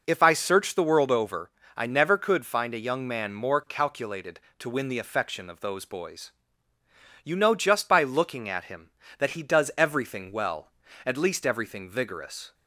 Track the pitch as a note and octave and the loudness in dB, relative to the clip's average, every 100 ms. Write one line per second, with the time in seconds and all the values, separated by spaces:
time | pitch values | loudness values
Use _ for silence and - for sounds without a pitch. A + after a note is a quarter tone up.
0 | - D#3+ E3 D3+ - F#3 - - D#3+ D#3 | -2 6 6 6 4 4 4 0 4 4
1 | C3+ A#2+ G#2 F2 F2 _ - - A#2 C3+ | 4 2 0 -6 -10 _ -16 -8 0 2
2 | D#3 G3 - F3+ B2+ A#2+ A#2+ A#2 A#2 C3 | 4 2 2 0 0 -2 -2 -4 -4 -4
3 | B2+ A#2 G#2 G2+ B2 C#3+ - - D3 - | -4 -4 -4 -4 0 0 -2 -2 -2 -2
4 | A2+ G2 F2+ E2+ _ _ B2 B2+ C3+ A#2+ | -8 -8 -10 -16 _ _ -6 -4 -2 -4
5 | G#2 C#3 - - F2+ E2+ G#2 G2 - F#2+ | -2 -2 -2 -8 -12 -8 -8 -8 -8 -10
6 | E2+ E2+ - _ _ _ _ _ _ _ | -10 -14 -20 _ _ _ _ _ _ _
7 | - - - F3+ G#3+ A3 F#3+ G3+ - F3+ | -20 -18 -8 2 2 4 2 2 6 4
8 | C#3 C3+ E3+ C3 G#2 F#2 - F2 E2 _ | 4 0 0 -4 -6 -6 -8 -16 _ _
9 | - - C#3 E3 C#3+ D#3+ D3 - D#3+ D3 | -20 -4 -4 -4 2 2 2 0 0 0
10 | A#2 G#2 F#2+ G#2+ G2+ D#2 - _ _ - | -4 -10 -8 -4 -4 -4 -12 _ _ -8
11 | C3+ C3 F#3 - C3 A#2 G#2+ G#2 F#2 A2 | -6 0 -2 0 -2 -2 -6 -10 -8 -6
12 | A#2 F2 C#2 - - _ | -6 -8 -12 -14 -16 _